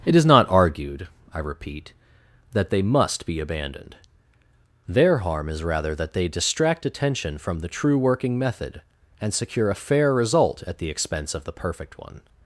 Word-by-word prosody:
It 170 Hz, -, +3 dB
is 170 Hz, -2 st, +8 dB
not 150 Hz, -3 st, +8 dB
argued, 75 Hz, -7 st, +2 dB, 0.2 s
I -, -, -9 dB
repeat, 75 Hz, +1 st, -10 dB, 0.6 s
that -, -, -1 dB
they 100 Hz, -, +2 dB
must 120 Hz, +9 st, +1 dB
be 85 Hz, -1 st, -4 dB
abandoned. 75 Hz, -3 st, -8 dB, 0.9 s
Their 165 Hz, -, +4 dB
harm 80 Hz, -5 st, -4 dB
is 80 Hz, 0 st, -7 dB
rather 80 Hz, -2 st, -2 dB
that 80 Hz, +1 st, -6 dB
they 90 Hz, -1 st, -1 dB
distract 160 Hz, -, 0 dB
attention 135 Hz, -, -3 dB
from 85 Hz, +1 st, -6 dB
the 85 Hz, -, -8 dB
true 145 Hz, -, +1 dB
working 130 Hz, -1 st, 0 dB
method, 130 Hz, -2 st, -5 dB, 0.4 s
and 105 Hz, 0 st, -3 dB
secure 115 Hz, 0 st, -1 dB
a 100 Hz, -, -1 dB
fair 145 Hz, -1 st, +2 dB
result 120 Hz, -3 st, +2 dB
at -, -, -10 dB
the 85 Hz, -, -5 dB
expense 75 Hz, 0 st, -4 dB
of -, -, -9 dB
the -, -, -11 dB
perfect -, -, -9 dB
one. -, -, -17 dB
95 Hz, 175 wpm, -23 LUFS, 80-130 Hz, 0.9 s, is